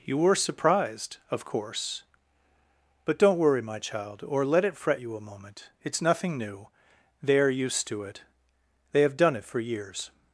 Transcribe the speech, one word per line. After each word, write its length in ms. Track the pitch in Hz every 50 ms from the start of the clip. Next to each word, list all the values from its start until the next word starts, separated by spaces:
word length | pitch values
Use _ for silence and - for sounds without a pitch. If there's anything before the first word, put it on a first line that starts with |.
| _
"You 140 | - 131
were 180 | 147 165 185 196
surprised, 800 | - - - 147 - - 160 180 202 151 110 110 110 - - - _ _ _
of 160 | 131 113 -
course. 580 | - - 113 104 110 104 - - - - - _ _ _ _ _ _ _ _ _ _ _ _ _ _ _ _ _ _ _ _ _
But 140 | - 151 -
don't 180 | 208 202 185
worry, 240 | 170 165 147 139 123
my 180 | 113 110 107 107
child, 440 | - - - 107 101 104 104 101 -
or 200 | - 143 135 139
let 200 | 135 151 175 190
it 120 | 202 156
fret 240 | - - 160 139 131
you 160 | 123 117 113
a 40 | 107
moment. 500 | 107 104 101 98 98 101 104 - - - _ _ _
It's 180 | 147 - -
nothing 360 | 170 160 165 - - 180 156
new. 300 | 127 110 104 101 98 101 - _ _ _ _ _ _ _ _ _ _
They 160 | - 131 139 139
are 100 | 139 139
used 360 | 131 131 131 127 - - -
to 160 | - 113 104 101
it. 180 | 95 - - - _ _ _ _ _ _ _ _ _ _ _ _ _
They 100 | - 143
have 140 | 147 143 139
done 200 | 131 170 165 139
it 80 | 104 101
for 160 | - - 123
years." 500 | 113 120 117 104 101 95 95 - - - _ _ _ _